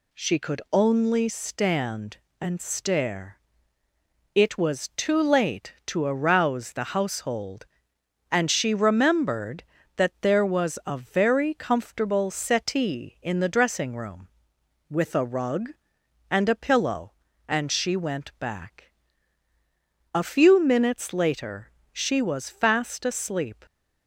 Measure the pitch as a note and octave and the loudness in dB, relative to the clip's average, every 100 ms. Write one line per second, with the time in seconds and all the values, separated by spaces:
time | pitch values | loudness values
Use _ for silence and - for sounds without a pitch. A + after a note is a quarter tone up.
0 | _ - - E3 - C#3+ - G3 A3 A3+ | _ -10 -2 -2 0 -8 0 4 4 4
1 | A3+ A3+ A3+ - - - G3+ D#3+ B2 A2 | 2 0 -2 -4 -12 -2 0 0 -2 -4
2 | G#2 - _ _ F3+ F3 - - - F3 | -8 -14 _ _ -6 -6 -6 -6 0 0
3 | B2+ G2 F#2+ - _ _ _ _ _ _ | 0 -6 -12 -20 _ _ _ _ _ _
4 | _ _ _ G3 G#3 - E3 C#3 - - | _ _ _ 2 2 2 -2 -2 -8 -6
5 | - D#4 D4+ C#4+ F#3+ G2 - _ - F3 | 0 2 4 4 2 -4 -12 _ -6 -4
6 | C#3+ C3+ D#3 F#3 D#3+ B2+ A#2 - B2 G3 | -2 0 2 4 4 0 -8 -8 -4 -2
7 | G3 - - A#2 G2 F#2+ - _ _ _ | -2 -4 -6 -6 -8 -12 -20 _ _ _
8 | _ _ _ F3 E3 - A3 G#3+ G#3+ A3 | _ _ _ 0 2 0 0 2 2 4
9 | C#4 E4+ A3 A2+ G#2 D#3+ _ _ _ - | 4 2 0 -4 -6 -10 _ _ _ -2
10 | F#3 _ G3+ G3+ G3+ F3+ F3 - - C#3 | -2 _ 2 4 4 0 -2 -4 -8 -8
11 | B2+ F3+ G#3+ C4 D4+ D#4 - A#3+ - - | -4 2 2 2 0 -6 -2 -2 -2 -6
12 | G#3+ G3+ G3 - - A#3 - C#4 A#3+ B2+ | 0 0 0 -6 0 0 0 -2 -2 -4
13 | A2+ _ - F3+ F3+ A3+ B3 - C3+ A#2 | -10 _ -4 0 0 2 0 0 -6 -6
14 | A2 F2+ F#2+ _ _ _ _ _ _ D3+ | -8 -12 -20 _ _ _ _ _ _ -2
15 | D#3+ D3+ B2 B2+ B2 D3+ A#3+ - _ _ | 0 -2 -2 -4 -2 -4 -6 -12 _ _
16 | _ _ _ G3 G3+ G3 - B3+ D3+ F#2 | _ _ _ 0 2 0 2 2 2 -4
17 | F2+ _ _ _ - D#3 D3 - F#3 F#3 | -10 _ _ _ -4 -2 -2 -2 -2 -2
18 | E3 C#3 C#3 _ B2 G2+ E2+ - _ _ | -2 -6 -10 _ -8 -8 -14 -20 _ _
19 | _ _ _ _ _ _ _ _ _ _ | _ _ _ _ _ _ _ _ _ _
20 | _ E3+ E3+ - E4 F#4+ D4+ A#3+ A#3+ B3 | _ -4 -2 6 8 8 6 4 2 -2
21 | - F3+ E3+ D3 A2 G2+ A2 _ _ - | -6 0 0 0 -6 -10 -14 _ _ -6
22 | - C4+ G#3+ C3+ - - A3+ A3+ B3 - | -2 0 0 -4 -8 0 2 2 -2 -6
23 | D3+ - - F#3 B2+ - - _ _ _ | -6 -6 -4 -4 -4 -8 -20 _ _ _